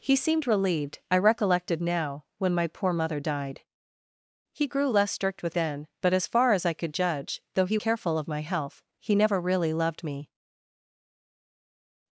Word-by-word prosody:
He 270 Hz, -, +4 dB
seemed 315 Hz, +2 st, +1 dB
relieved, 185 Hz, -9 st, +1 dB
I 185 Hz, -, +6 dB
recollected 185 Hz, -5 st, +3 dB
now, 160 Hz, -5 st, -2 dB
when 185 Hz, -2 st, +1 dB
my 170 Hz, -1 st, +2 dB
poor 185 Hz, +3 st, -2 dB
mother 160 Hz, -3 st, -1 dB
died: 140 Hz, -2 st, -4 dB, 0.9 s
he 295 Hz, -, -1 dB
grew 280 Hz, 0 st, 0 dB
less 205 Hz, -3 st, +3 dB
strict 195 Hz, -1 st, -3 dB
with 170 Hz, 0 st, -3 dB
then, 155 Hz, -3 st, -2 dB
but 180 Hz, -, +3 dB
as 185 Hz, 0 st, +2 dB
far 240 Hz, 0 st, +4 dB
as 190 Hz, -3 st, +1 dB
I 170 Hz, -, +2 dB
could 160 Hz, -2 st, -6 dB
judge, 175 Hz, -6 st, -2 dB
though 185 Hz, -1 st, +2 dB
he 215 Hz, +3 st, +1 dB
careful 215 Hz, -7 st, 0 dB
of 155 Hz, +1 st, -4 dB
my 150 Hz, 0 st, -2 dB
health, 155 Hz, -2 st, -4 dB, 0.2 s
he 210 Hz, -, -1 dB
never 205 Hz, -2 st, +3 dB
really 175 Hz, -3 st, +1 dB
loved 165 Hz, +1 st, -1 dB
me. 145 Hz, -1 st, -7 dB
180 Hz, 175 wpm, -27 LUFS, 160-205 Hz, 0.9 s, I